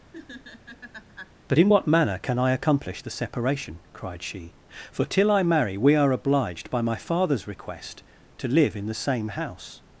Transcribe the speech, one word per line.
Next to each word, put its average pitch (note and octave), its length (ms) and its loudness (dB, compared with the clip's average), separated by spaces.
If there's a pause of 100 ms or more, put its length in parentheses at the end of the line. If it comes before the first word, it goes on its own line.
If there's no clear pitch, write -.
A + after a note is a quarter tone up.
(1500)
"But C3 120 4
in G3 120 6
what G#3 200 4
manner D3 320 2
can B2 180 -2
I B2+ 140 2
accomplish C3+ 500 0
the - 80 -12
separation?" A#2+ 680 -4 (140)
cried F2 280 -10
she, E2+ 320 -12 (380)
"for E3 140 0
till G3+ 260 4
I G3+ 100 4
marry D3 340 2
we C#3 200 6
are C#3+ 160 4
obliged, B2 580 0
by B2 120 0
my A2+ 160 0
father's E3 500 0
request, - 560 -12 (340)
to C3 100 -6
live B2+ 280 2
in G2+ 100 -6
the A2 80 -4
same A2+ 360 -4
house." - 520 -10 (180)